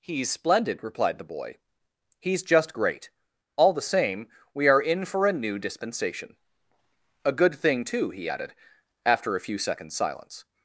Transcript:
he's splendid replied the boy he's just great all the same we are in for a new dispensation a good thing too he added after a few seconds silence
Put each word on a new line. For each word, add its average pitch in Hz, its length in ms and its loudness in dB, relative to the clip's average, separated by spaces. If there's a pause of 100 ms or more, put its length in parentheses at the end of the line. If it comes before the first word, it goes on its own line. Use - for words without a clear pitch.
he's 135 300 -4
splendid 170 520 0
replied 98 360 -2
the 90 60 -14
boy 71 340 -10 (600)
he's 185 220 -2
just 160 320 2
great 90 380 -2 (460)
all 175 160 6
the 151 100 -6
same 113 460 -2 (260)
we 143 140 2
are 135 120 8
in 170 240 -2
for 190 220 0
a 202 60 4
new 110 260 -4
dispensation 101 800 -8 (880)
a 139 80 2
good 160 220 4
thing 131 300 0
too 160 260 -2
he 82 200 -8
added 71 260 -6 (520)
after 113 300 2
a 92 60 -2
few 104 160 -6
seconds 85 380 -6
silence - 500 -6 (180)